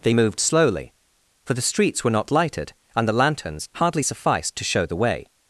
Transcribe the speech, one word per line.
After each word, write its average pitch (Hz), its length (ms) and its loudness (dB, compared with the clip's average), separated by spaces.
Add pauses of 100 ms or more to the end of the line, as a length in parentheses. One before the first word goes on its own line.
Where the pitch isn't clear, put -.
They 113 120 2
moved 113 280 2
slowly, 110 540 0 (500)
for 131 100 -4
the 123 80 -2
streets - 420 0
were 123 60 2
not 107 220 0
lighted 147 420 -2 (220)
and 113 120 2
the 110 40 0
lanterns 147 640 -2
hardly 170 260 0
sufficed - 560 -2
to - 80 -8
show 92 220 0
the 85 100 -6
way. 98 300 -2 (240)